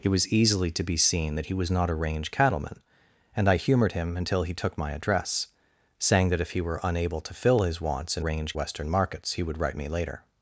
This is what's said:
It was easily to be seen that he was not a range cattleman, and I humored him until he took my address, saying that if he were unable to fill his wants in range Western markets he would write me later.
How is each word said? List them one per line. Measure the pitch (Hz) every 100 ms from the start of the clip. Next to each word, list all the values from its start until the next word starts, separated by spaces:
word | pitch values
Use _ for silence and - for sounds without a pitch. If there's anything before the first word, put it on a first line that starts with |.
It | 101
was | 95 -
easily | 110 113 101 87
to | 82
be | 87 82
seen | - 87 78
that | 76 78
he |
was | 95 85
not | 90 87
a |
range | 80 80 78 78
cattleman, | - 139 80 - - _ _ _ _ _
and | - 98
I | 90
humored | - 127 104
him | 85 85 87
until | 87 95
he | 85
took | 87 95 -
my | 76
address, | 73 - 95 - - - _ _ _ _ _
saying | - 98 92
that | 87
if | 82
he | 92
were | 85 82
unable | 92 85 85 80
to | -
fill | - 120 127
his | 92 82
wants | 80 69 80 -
in |
range | 80 78 78
Western | 76 71 - 76
markets | 92 92 - -
he | -
would | 82 78
write | 76 73
me | 71
later. | 85 85 - _ _